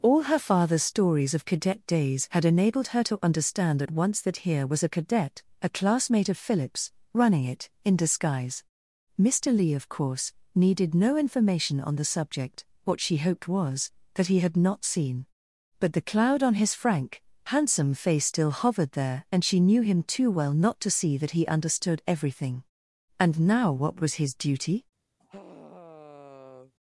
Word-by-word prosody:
All 275 +8 +6
her 310 +1 +2
father's 170 - +2
stories 160 -7 +1
of 155 - -4
cadet 190 +4 -2
days 135 -6 0
had 175 -2 +1
enabled 205 +10 +3
her 240 0 0
to 215 -2 -2
understand 160 -2 +1
at 140 - -4
once 180 +7 0
that 185 0 -5
here 150 -5 0
was 155 +4 -1
a - - +1
cadet 170 +1 -3 0.2
a 180 - -1
classmate 210 +1 +1
of 190 - 0
Philip's 165 - -3 0.2
"running 220 - +4
it" 125 +1 -7
in 195 -3 +3
disguise. 140 -6 -1 0.5
Mister 255 +7 +3
Lee, 185 -10 +3
of 140 -2 -5
course, 135 -3 -4 0.2
needed 185 -2 +3
no 230 - +3
information 205 - +1
on 145 +1 -4
the 150 - -3
subject. 150 -5 -4 0.2
What 185 - -2
she 170 - +1
hoped 175 +2 -2
was, 150 -8 -2 0.2
that 190 -1 0
he 190 -1 +4
had 180 -1 0
not 185 +3 +1
seen; 130 -7 -2 0.5
but 180 -4 0
the 170 - -2
cloud 260 +6 +3
on 240 -4 +4
his 210 0 +2
frank, 175 - -2 0.3
handsome 230 - +2
face 145 +1 +1
still 155 -2 +1
hovered 195 - 0
there, 135 +1 -4
and 185 -2 +2
she 180 0 +4
knew 225 +5 +6
him 195 -7 +1
too 255 +9 0
well 150 -8 0
not 190 +10 +2
to 200 - -1
see 155 -4 +1
that 150 +1 -4
he 165 -1 0
understood 160 +1 -1
everything. 140 -5 -4 0.6
And 165 -4 +3
now 205 +4 +4
what 150 +7 -3
was 155 -1 -1
his 135 -4 -2
duty? 155 - -2
170 Hz, 170 wpm, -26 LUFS, 150-205 Hz, 0.6 s, All